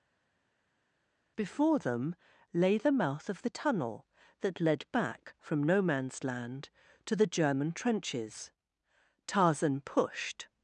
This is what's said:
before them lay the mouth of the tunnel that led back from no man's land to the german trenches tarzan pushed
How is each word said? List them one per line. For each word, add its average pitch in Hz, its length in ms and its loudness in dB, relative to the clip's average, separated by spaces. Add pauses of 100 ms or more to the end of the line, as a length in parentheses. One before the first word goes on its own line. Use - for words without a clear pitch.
(1300)
before 285 440 2
them 127 360 -2 (380)
lay 185 240 4
the 294 160 2
mouth 151 360 0
of 196 140 -8
the 240 80 -4
tunnel 139 560 -2 (320)
that 190 220 -4
led 156 320 2
back - 480 -4
from 147 220 -2
no 180 180 2
man's 135 420 -2
land 123 460 -6 (380)
to 214 100 -2
the 208 100 6
german 147 460 2
trenches 156 800 -4 (760)
tarzan 160 540 4
pushed - 680 -4 (160)